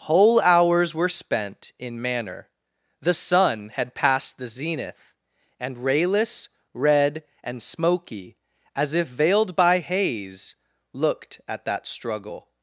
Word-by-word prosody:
Whole 205 +9 +6
hours 175 -1 +5
were 175 +3 +1
spent 110 - -5
in 120 -2 -9
manner. 120 -6 -4 0.5
The 180 - +2
sun 165 - +3
had 125 0 -3
passed 130 0 +1
the 125 - -7
zenith, 150 +8 -6 0.5
and 125 0 -6
rayless, 175 - +1 0.2
red, 145 +2 +2 0.2
and 120 0 -8
smoky, 165 - -2 0.4
as 145 +2 -1
if 170 -3 +1
veiled 180 +8 +2
by 180 0 +5
haze, 110 - -3 0.4
looked - - -3
at - - -7
that - - -3
struggle. 105 -2 -8
150 Hz, 125 wpm, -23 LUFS, 120-175 Hz, 0.5 s, Whole